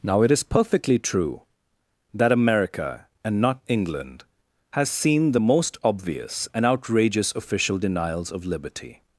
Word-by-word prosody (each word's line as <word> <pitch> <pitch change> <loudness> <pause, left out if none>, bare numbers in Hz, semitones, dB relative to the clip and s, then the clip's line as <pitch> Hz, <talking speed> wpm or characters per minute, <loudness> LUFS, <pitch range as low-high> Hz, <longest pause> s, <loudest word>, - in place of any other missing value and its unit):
Now 100 +2 +3
it 115 - +5
is 145 - +4
perfectly 195 - +2
true - - -2 0.7
that 120 0 +3
America 115 -6 +1 0.2
and 105 -1 -1
not 130 +3 +1
England 85 - -4 0.5
has 145 -1 +1
seen 155 0 +2
the 120 - +3
most 160 +9 +2
obvious 95 -8 -3
and 115 +1 0
outrageous 115 -4 +2
official 95 - -1
denials 85 -3 -3
of 95 -2 -9
liberty. 90 - -9
110 Hz, 135 wpm, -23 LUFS, 95-130 Hz, 0.7 s, it